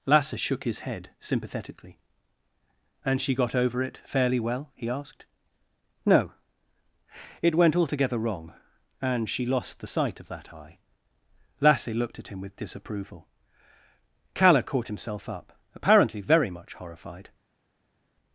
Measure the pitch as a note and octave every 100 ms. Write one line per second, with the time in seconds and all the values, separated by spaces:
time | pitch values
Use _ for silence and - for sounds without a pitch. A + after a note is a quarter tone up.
0 | - D3 C#3+ C3+ - C3 B2 G#2+ C3+ G2+
1 | F2+ _ - B2+ A2 A#2 - - G2 -
2 | _ _ _ _ _ _ _ _ _ _
3 | C3+ C3+ - C3 A#2+ B2+ B2 B2 C3 -
4 | - C3+ B2+ B2 A2+ B2+ D3+ _ A#2 C3
5 | C#3+ - - _ _ _ _ _ _ _
6 | G#3 E3 F2+ _ _ _ _ _ _ _
7 | _ - - - E3+ D#3+ E3+ F3 D#3+ C3+
8 | C3 A#2 A2+ F2 E2 - _ _ _ _
9 | C3 B2 A2 - B2 C3 - - G#2 -
10 | C3+ - F#2 E2+ - D#2+ D2 - _ _
11 | _ _ _ _ _ _ D3 C#3+ - A2+
12 | A#2+ - - F#2+ G2 - G2+ G2+ - G#2+
13 | G2 F2 - _ _ _ _ _ _ _
14 | _ _ _ - F#3 D3 - C3+ - G#2
15 | - G#2+ - F#2+ - _ _ - F3 G#3+
16 | C3 G#2+ G2 D#3+ A2 F2 - - F2 E2+
17 | F2 F2 G2 _ _ _ _ _ _ _
18 | _ _ _